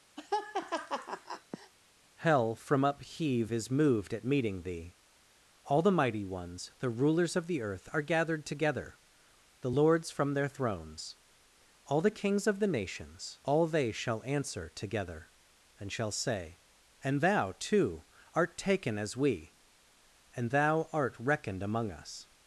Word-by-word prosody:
Hell 125 -9 +4
from 140 +3 +2
upheave 135 - 0
is 115 -1 -2
moved 130 -7 +3
at 110 -3 -5
meeting 115 -9 0
thee: 85 -1 -9 0.7
all 140 +3 +4
the 205 - +7
mighty 125 - +2
ones, 90 -1 -9
the 130 - -1
rulers 155 +8 +3
of 180 -2 0
the 175 -4 -1
earth, 100 -4 -7
are 160 - +2
gathered 160 0 +1
together, 155 -1 -2 0.6
the 125 - -1
lords 160 +5 +5
from 145 -1 0
their 140 0 +2
thrones. 90 - -5 0.7
All 145 +3 +2
the 215 - +6
kings 205 -1 0
of 210 -2 +3
the 215 - +3
nations, 95 - -5
all 155 +5 +4
they 155 -8 +1
shall 110 0 -3
answer 135 - -3
together, 85 -2 -7 0.5
and 100 -1 -10
shall 110 0 -3
say, 100 - -3 0.4
And 140 +1 0
thou, 195 +4 +3
too, 90 - +1 0.3
art 165 +1 +1
taken 185 - 0
as 105 +3 -5
we; 125 - 0 0.8
and 120 -2 -3
thou 150 +3 +4
art 155 -2 0
reckoned 130 -7 -1
among 110 +1 -2
us. 75 -5 -13
135 Hz, 140 wpm, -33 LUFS, 105-155 Hz, 0.8 s, the